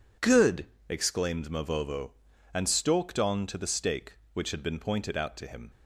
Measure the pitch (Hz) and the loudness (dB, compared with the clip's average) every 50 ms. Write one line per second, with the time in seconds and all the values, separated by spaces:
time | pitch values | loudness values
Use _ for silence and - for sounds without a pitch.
0 | - - - _ - 226 254 247 202 123 87 82 - - _ _ - - 87 80 | -20 -20 -8 _ 4 8 8 8 8 8 4 0 -8 -12 _ _ -8 -6 -4 -2
1 | - - - 92 90 87 85 82 76 76 82 80 76 76 80 76 73 71 71 69 | -2 -2 0 0 0 0 0 -2 -4 -4 -4 -4 -2 -2 -2 -2 -2 -2 -4 -6
2 | 65 - _ _ _ - _ _ - - - 92 95 - - - - 147 160 180 | -6 -8 _ _ _ -20 _ _ -20 -6 -4 -2 0 0 0 0 2 2 2 2
3 | 175 - - 127 107 101 101 101 98 92 - 92 95 - - - - 98 78 65 | 0 -2 0 0 0 2 0 -2 -4 -4 -6 -6 -6 -4 -4 -2 0 0 -2 -2
4 | - - - - - _ _ 92 82 - - 78 71 85 80 78 - 107 104 104 | -6 -12 -20 -20 -20 _ _ -6 -4 -4 -6 -6 -4 -6 -6 -4 -4 -2 -4 -2
5 | 98 95 80 80 76 - - - - - - 60 57 55 - _ - | -4 -4 -4 -4 -4 -6 -8 -12 -14 -14 -14 -16 -16 -18 -20 _ -20